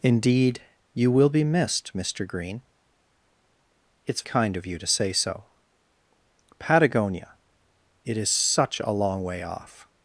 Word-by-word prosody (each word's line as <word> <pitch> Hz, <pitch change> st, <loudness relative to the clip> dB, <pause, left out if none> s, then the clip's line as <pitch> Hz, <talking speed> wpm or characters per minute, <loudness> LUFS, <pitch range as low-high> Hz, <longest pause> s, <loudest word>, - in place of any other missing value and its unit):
"Indeed 125 Hz, 0 st, +3 dB, 0.3 s
you 125 Hz, +1 st, +2 dB
will 135 Hz, +3 st, +6 dB
be 155 Hz, +1 st, +2 dB
missed, 160 Hz, +2 st, -1 dB
Mister 95 Hz, +2 st, -5 dB
Green." 95 Hz, +6 st, -9 dB, 1.4 s
"It's -, -, -4 dB
kind 110 Hz, -6 st, -1 dB
of 90 Hz, +1 st, -10 dB
you 90 Hz, -2 st, -7 dB
to -, -, -14 dB
say 95 Hz, -3 st, +2 dB
so." -, -, -1 dB, 1.1 s
"Patagonia! 120 Hz, -, +1 dB, 0.7 s
It 115 Hz, -1 st, -6 dB
is 105 Hz, -2 st, -1 dB
such -, -, +3 dB
a 110 Hz, -, -3 dB
long 100 Hz, -2 st, -2 dB
way 90 Hz, -1 st, -7 dB
off!" 85 Hz, -, -13 dB
110 Hz, 130 wpm, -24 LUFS, 95-125 Hz, 1.4 s, will